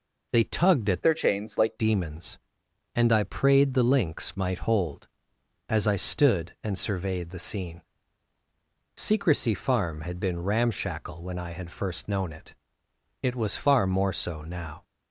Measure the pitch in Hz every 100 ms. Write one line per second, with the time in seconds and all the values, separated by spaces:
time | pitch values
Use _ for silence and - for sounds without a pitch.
0 | _ _ _ 117 113 - 180 147 104 90
1 | 165 156 123 101 110 - 110 - 110 104
2 | 85 80 - - _ _ _ _ _ -
3 | 120 110 101 - 139 139 139 131 120 135
4 | 82 80 - 95 92 92 - 110 85 -
5 | - _ _ _ _ _ - 113 104 101
6 | - - 143 92 85 - 107 95 - 92
7 | 95 92 85 90 - 104 87 82 _ _
8 | _ _ _ _ _ _ _ _ _ -
9 | - 208 - 143 123 104 - 123 87 78
10 | 80 87 92 87 90 110 120 - 92 78
11 | - 78 87 90 87 85 87 - 98 -
12 | - 101 90 85 - - _ _ _ _
13 | _ _ 127 123 107 - 143 135 95 95
14 | 98 - - 78 78 87 82 85 _ _
15 | _